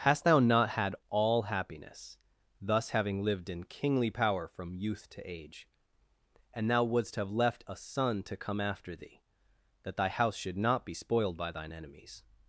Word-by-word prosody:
Hast 140 Hz, +1 st, +4 dB
thou 165 Hz, -3 st, +8 dB
not 115 Hz, -2 st, +6 dB
had 100 Hz, -4 st, -1 dB, 0.2 s
all 110 Hz, +3 st, +3 dB
happiness, 80 Hz, -, -7 dB, 0.4 s
thus 110 Hz, +3 st, +1 dB
having 100 Hz, -3 st, 0 dB
lived 100 Hz, -3 st, -2 dB
in 85 Hz, 0 st, -9 dB
kingly 130 Hz, -3 st, 0 dB
power 110 Hz, -4 st, 0 dB
from 90 Hz, -1 st, -11 dB
youth 105 Hz, +4 st, -5 dB
to -, -, -13 dB
age? 80 Hz, -3 st, -13 dB, 0.8 s
And 115 Hz, -1 st, -1 dB
thou 120 Hz, 0 st, +5 dB
wouldst 120 Hz, -1 st, 0 dB
have 100 Hz, -3 st, -2 dB
left 120 Hz, +3 st, +1 dB
a -, -, -9 dB
son 120 Hz, -8 st, -2 dB
to 100 Hz, -, -8 dB
come 100 Hz, +2 st, -5 dB
after 100 Hz, -3 st, -4 dB
thee, -, -, -19 dB, 0.6 s
that -, -, -9 dB
thy 95 Hz, -1 st, +2 dB
house 115 Hz, +1 st, +1 dB
should 95 Hz, -1 st, -6 dB
not 120 Hz, +5 st, +1 dB
be 85 Hz, -, -8 dB
spoiled 105 Hz, -2 st, 0 dB
by 85 Hz, 0 st, -5 dB
thine 80 Hz, -1 st, -9 dB
enemies. 80 Hz, -3 st, -15 dB
105 Hz, 180 wpm, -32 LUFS, 90-115 Hz, 0.8 s, thou